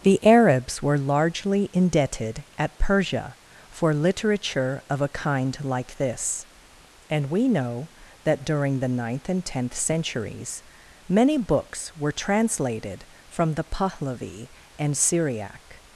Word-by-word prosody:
The 195 +1 +5
Arabs 215 - +7
were 145 +1 +2
largely 165 +8 +1
indebted 150 -8 +1
at 150 +1 -3
Persia 195 -4 0 0.3
for 165 -2 +1
literature 150 - 0
of 140 0 -1
a 145 - +1
kind 135 -2 -2
like 125 -3 -5
this; 130 -6 -2 0.6
and 150 -2 -1
we 200 - +1
know 130 - -1 0.3
that 150 -3 +1
during 140 -2 0
the 130 - -1
ninth 125 +4 -4
and 185 -1 -1
tenth 125 -2 -5
centuries 155 -9 -3 0.4
many 245 +11 +5
books 240 -8 -2
were 150 -1 -2
translated 145 - -1 0.2
from 165 -2 0
the 160 - -3
Pahlavi 130 - -6 0.3
and 145 -1 -1
Syriac. 135 - 0
150 Hz, 125 wpm, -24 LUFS, 130-180 Hz, 0.6 s, Arabs